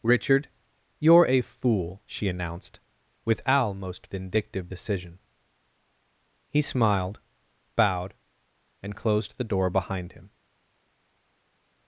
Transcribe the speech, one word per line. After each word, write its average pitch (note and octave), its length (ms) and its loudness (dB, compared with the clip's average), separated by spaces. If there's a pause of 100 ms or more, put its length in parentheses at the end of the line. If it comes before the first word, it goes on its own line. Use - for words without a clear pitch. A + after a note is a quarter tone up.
"Richard, B2 460 2 (500)
you're E3 280 6
a B2+ 140 2
fool," G2 640 -2
she - 220 -6
announced F2 520 -6 (460)
with A2+ 220 0
al C3 260 2
most F#2+ 320 -8
vindictive F#2+ 640 -4
decision. F2+ 540 -6 (1300)
He D3 120 0
smiled, G2+ 600 0 (560)
bowed G2 380 0 (680)
and G2+ 140 -8
closed G#2+ 400 -2
the A#2 100 -4
door F#2+ 220 0
behind F#2 420 -2
him. F#2+ 200 -20 (1600)